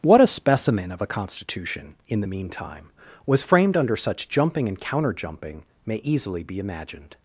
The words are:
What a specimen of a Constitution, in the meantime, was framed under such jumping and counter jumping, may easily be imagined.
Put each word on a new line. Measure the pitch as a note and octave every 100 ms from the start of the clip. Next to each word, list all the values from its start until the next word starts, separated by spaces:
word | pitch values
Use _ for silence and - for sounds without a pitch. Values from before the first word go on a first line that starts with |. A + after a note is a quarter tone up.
What | D#3 A#3
a |
specimen | B3+ - - C#3 - G#2+ F2+
of | F2+
a | G2+
Constitution, | - F#2+ - - F#2 E2+ - D2 - _
in | G#2+
the | G2
meantime, | F#2+ F#2 - D2 D2+ D#2 _ - - -
was | C3+
framed | - F3+ G3 F3
under | B2+ G#2+
such | - F#2+ -
jumping | - D#3 D#3 A2+
and | F#2+
counter | - C#3 D3
jumping, | F2 E2+ D#2 D#2 D#2 - _ -
may | A2
easily | C#3+ D3+ G2+ F2
be | D#2+ F#2
imagined. | G2 E2 D#2 D2 D2 -